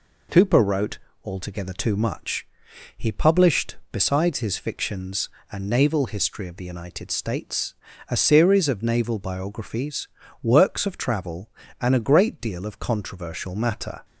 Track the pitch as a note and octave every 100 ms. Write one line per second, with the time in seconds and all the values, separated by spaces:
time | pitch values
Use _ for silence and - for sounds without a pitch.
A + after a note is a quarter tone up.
0 | _ _ _ E3+ G3 D3 G2+ G2 G#2 -
1 | - _ G#2+ F#2+ G2+ F#2+ F#2 F#2 A#2 G#2
2 | A2 - - - - _ _ - - -
3 | A2+ - D3+ E3 F3+ - - - - G#2
4 | - C#3+ F3 - A2 - - - - F#2+
5 | F#2 F#2 - - _ G2 G2 A#2+ C#3+ D#3
6 | B2+ G2 - - F2+ F2 F2+ F2 F2 -
7 | F#2 - - B2 - - - _ - -
8 | - A#2 - D3+ F3 G3 D3 G2+ A2+ A#2+
9 | A2+ A2 F#2+ F#2 F#2+ G2+ - A#2 C#3+ -
10 | - _ - - A2+ C3 F#3+ - G3 -
11 | - G#2 F2 E2 G#2+ - - - B2 C3
12 | A2 D3+ G#3+ - A#2 F2 F#2 - - A2
13 | F#2+ E2+ E2+ E2 F#2+ F#2+ A#2+ G#2 - E2
14 | - _